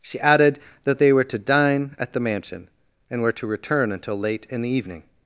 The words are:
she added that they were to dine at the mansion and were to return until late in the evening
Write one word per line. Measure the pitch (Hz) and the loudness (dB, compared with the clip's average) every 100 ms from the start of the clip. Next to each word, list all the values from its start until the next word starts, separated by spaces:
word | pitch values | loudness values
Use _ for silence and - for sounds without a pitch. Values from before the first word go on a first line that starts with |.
she | - - | -12 -2
added | 147 147 147 139 - _ | 2 6 4 2 -16 _
that | - 135 | -2 4
they | 143 | 4
were | 135 | 4
to | 131 110 | 2 -4
dine | 101 143 143 139 139 143 | 0 2 2 0 -4 -8
at | 123 | -6
the | 135 | -4
mansion | 117 104 - 90 90 _ _ _ _ | -2 -4 -8 -16 -18 _ _ _ _
and | 123 | -2
were | 117 | -2
to | - 110 | -2 -6
return | 107 - 147 117 | -8 -2 -2 -2
until | 95 - 101 | -4 -8 -4
late | 107 110 - | -4 -4 -8
in | 123 | -8
the | 120 | -4
evening | 131 92 82 _ _ | -4 -6 -16 _ _